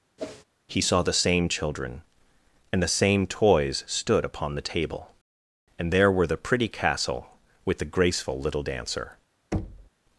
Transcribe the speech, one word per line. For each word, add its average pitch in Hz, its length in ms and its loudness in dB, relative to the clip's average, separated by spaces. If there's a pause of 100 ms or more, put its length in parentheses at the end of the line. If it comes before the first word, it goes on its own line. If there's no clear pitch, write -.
(680)
he 98 100 0
saw 90 220 2
the 87 100 0
same 87 360 2
children, 69 540 -6 (720)
and 95 80 2
the 87 160 0
same 98 300 4
toys 76 600 2
stood - 360 0
upon 73 300 -6
the 71 160 -8
table; - 440 -4 (680)
and 85 120 -2
there 98 200 6
were 90 160 2
the 80 100 -2
pretty 120 300 0
castle - 640 -2 (340)
with 92 120 0
the - 60 -4
graceful 78 560 0
little 73 220 -4
Dancer. 65 560 -8 (1040)